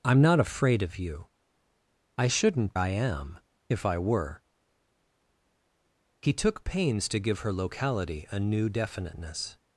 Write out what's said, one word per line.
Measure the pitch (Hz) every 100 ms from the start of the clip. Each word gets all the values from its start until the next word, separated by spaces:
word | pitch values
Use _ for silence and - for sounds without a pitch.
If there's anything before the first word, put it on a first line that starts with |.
I'm | 127 131
not | 156 170
afraid | 120 - 135 117
of | 90 98
you. | 87 78 - _ _ _ _ _ _ _ _ -
I | 127
shouldn't | - 214 156 104 92
I | 92
am, | 98 127 73 71 90 _ _ _
if | 113
I | 104 87
were." | 95 113 73 80 _ _ _ _ _ _ _ _ _ _ _ _ _ _ _ _ _ _
He | 147
took | - 214 -
pains | - 185 170 107 -
to | 113
give | 110 101
her | 110
locality | 92 92 - 139 113 82 78 85
a | 101
new | 104 107 110
definiteness. | 110 110 - 87 78 82 82 - - _